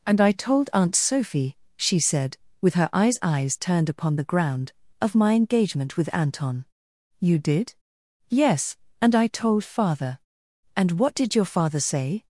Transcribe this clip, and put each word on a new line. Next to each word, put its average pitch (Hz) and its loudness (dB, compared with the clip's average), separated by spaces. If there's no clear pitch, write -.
"And 208 2
I 208 6
told 269 0
aunt 185 2
Sophie," 156 -2
she - 0
said, 139 -2
with 185 2
her 170 2
eyes 220 2
eyes 139 -2
turned 170 0
upon 151 -2
the 143 -4
ground, 135 -2
"of 220 -2
my 214 4
engagement 220 0
with 165 -2
Anton." 135 -4
"You 175 2
did?" 156 -2
"Yes; 240 0
and 233 4
I 226 2
told 214 0
father." 143 -4
"And 180 0
what 269 0
did 254 -2
your 214 2
father 160 -2
say?" 139 -4